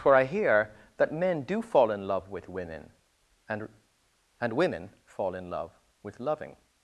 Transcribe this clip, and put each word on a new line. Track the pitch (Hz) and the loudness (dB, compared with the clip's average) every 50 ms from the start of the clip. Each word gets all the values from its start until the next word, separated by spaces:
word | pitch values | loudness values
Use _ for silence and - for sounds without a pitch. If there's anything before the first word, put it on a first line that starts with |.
For | - 147 135 | 6 8 6
I | 131 131 | 6 6
hear | 131 165 208 208 143 110 104 107 - - - - _ _ | 4 -2 -2 2 4 4 4 2 0 -6 -20 -20 _ _
that | - 147 - 147 | 0 0 0 2
men | 156 180 185 175 151 127 | -2 -2 -2 -2 -2 -4
do | - 190 226 | -4 -6 -6
fall | 226 - - 151 120 110 | -4 2 4 4 4 4
in | 107 101 98 | 2 -4 -4
love | 98 98 95 92 | -4 -4 -4 -6
with | 98 98 87 - - | -8 -12 -12 -12 -10
women, | 87 92 87 82 80 76 - 82 _ _ _ _ _ _ _ _ _ _ _ | -10 -10 -8 -8 -12 -14 -16 -18 _ _ _ _ _ _ _ _ _ _ _
and | - 110 107 107 - - _ _ _ _ _ _ _ _ _ _ _ _ _ | -8 -8 -8 -8 -12 -16 _ _ _ _ _ _ _ _ _ _ _ _ _
and | 120 117 110 | -6 -4 0
women | 135 180 170 107 82 87 98 - _ _ | 0 0 0 -2 -6 -12 -16 -20 _ _
fall | _ - - 104 92 92 | _ -8 -6 -4 -4 -4
in | 92 92 87 | -6 -10 -8
love | 87 78 82 82 _ _ _ _ _ _ - | -8 -8 -8 -10 _ _ _ _ _ _ -16
with | 104 - - | -16 -14 -8
loving. | 120 147 151 151 - 67 - _ _ _ _ _ | -6 -6 -6 -6 -8 -16 -16 _ _ _ _ _